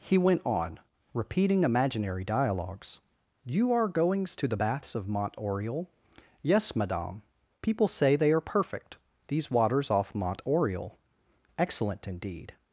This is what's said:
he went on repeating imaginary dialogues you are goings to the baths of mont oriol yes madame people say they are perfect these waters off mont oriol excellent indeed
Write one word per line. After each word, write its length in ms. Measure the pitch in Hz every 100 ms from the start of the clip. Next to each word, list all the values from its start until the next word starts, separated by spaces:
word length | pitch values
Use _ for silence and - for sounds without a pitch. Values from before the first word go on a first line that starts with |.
he 140 | - 190
went 240 | 185 180
on 340 | 131 98 82 82 _ _ _
repeating 500 | 120 110 - 190 196
imaginary 640 | 156 117 135 117 101 92
dialogues 760 | 92 110 131 95 87 95 - - _ _ _ _
you 260 | 123 156 247
are 160 | 240 220
goings 480 | 165 170 196 185 -
to 100 | 123
the 100 |
baths 400 | 107 110 135 -
of 140 | 117 98
mont 260 | 104 101 -
oriol 520 | 104 98 107 139 180 _ _ - - _
yes 340 | 139 208 -
madame 480 | 113 98 90 90 104 _ _ _ _
people 280 | - 220 214
say 260 | - 139 147
they 140 | 151
are 100 | 160
perfect 560 | - 208 - 104 _ - _ _ -
these 240 | 147 -
waters 400 | 120 110 135 139
off 240 | 101 98
mont 260 | 104 90 95 -
oriol 500 | 160 127 90 101 - _ _ _ _ _ -
excellent 480 | 175 - 104 95 -
indeed 480 | 87 101 85 - _ _